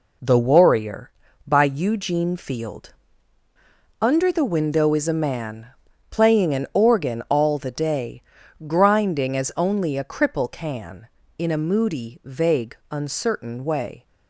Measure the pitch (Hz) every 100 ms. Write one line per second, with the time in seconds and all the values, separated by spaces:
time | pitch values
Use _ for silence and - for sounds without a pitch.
0 | _ _ 135 123 120 151 180 117 107 101
1 | 123 _ _ _ - 143 147 139 190 220
2 | - 170 170 180 - 123 113 - - _
3 | _ _ _ _ _ _ _ _ _ _
4 | 226 320 359 349 254 165 151 156 151 151
5 | 151 160 151 123 110 110 117 _ _ _
6 | _ - 226 220 175 135 139 190 226 220
7 | 143 117 - 147 151 147 139 120 160 147
8 | 117 123 _ _ - _ 156 165 202 214
9 | 202 147 131 135 135 - 180 208 170 135
10 | 135 - 294 - 123 - 160 127 87 95
11 | 113 _ _ - 170 156 160 208 226 147
12 | 117 127 135 131 165 147 113 - _ 147
13 | 143 - 233 220 117 120 139 151 113 -
14 | _ _